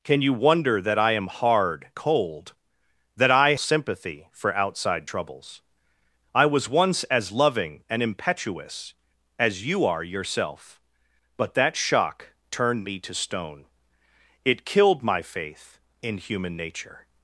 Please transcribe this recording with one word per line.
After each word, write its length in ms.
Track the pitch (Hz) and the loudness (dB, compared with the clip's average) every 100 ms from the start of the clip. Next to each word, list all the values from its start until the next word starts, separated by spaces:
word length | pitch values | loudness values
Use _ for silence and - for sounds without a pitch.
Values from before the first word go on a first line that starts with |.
Can 180 | - 143 | 4 2
you 120 | 139 | 4
wonder 480 | 120 139 170 135 107 | 4 4 4 2 0
that 160 | 95 107 | 2 2
I 140 | 110 | 2
am 160 | 110 95 | 2 -2
hard 600 | - 123 110 92 78 - | -2 2 2 2 -4 -12
cold 600 | - 147 151 87 76 - _ _ _ _ _ _ | -6 0 0 0 -8 -18 _ _ _ _ _ _
that 160 | - 127 | 0 4
I 240 | 127 143 143 | 6 4 2
sympathy 680 | - 156 131 92 - 73 92 | 0 0 0 -6 -8 -12 -18
for 220 | - 107 | -4 -2
outside 520 | 98 98 - 104 85 | 0 -2 -2 -4 -4
troubles? 560 | 73 98 78 67 - - _ _ _ _ _ _ _ | -4 -8 -8 -14 -18 -20 _ _ _ _ _ _ _
I 120 | 123 | 4
was 240 | 147 143 113 | 4 4 2
once 340 | 147 190 170 | 2 2 0
as 280 | - 127 95 | 0 -2 -2
loving 500 | 107 147 117 82 73 _ | 2 2 2 -4 -8 _
and 120 | 117 | -2
impetuous 920 | 117 98 - 175 113 82 71 - - _ _ _ _ - | -2 -2 -4 -4 -6 -8 -12 -14 -16 _ _ _ _ 0
as 300 | 117 92 117 | 0 0 -4
you 180 | 190 | 2
are 180 | 117 82 | 2 0
yourself, 760 | 85 95 92 - 85 69 - - _ _ _ _ _ - | -4 -6 -4 -4 -4 -6 -20 -20 _ _ _ _ _ -6
but 180 | 110 | -2
that 200 | - 143 | 2 0
shock 540 | - - 131 82 - - _ _ | 0 0 2 0 -6 -20 _ _
turned 340 | - 120 120 | -2 -2 -2
me 140 | 101 95 | -6 -10
to 120 | - | -10
stone. 520 | 87 - 98 80 71 67 _ _ _ _ _ _ _ | -8 -6 -6 -8 -14 -20 _ _ _ _ _ _ _
It 200 | 127 123 | -2 -2
killed 380 | - 202 202 165 | 0 4 4 4
my 180 | 113 92 | 0 -2
faith 560 | 82 92 76 - - _ _ _ | -4 -10 -10 -12 -20 _ _ _
in 160 | 117 101 | -8 -8
human 380 | - 101 90 | -6 -6 -4
nature!" 520 | 85 82 - - - _ _ | -6 -10 -10 -14 -20 _ _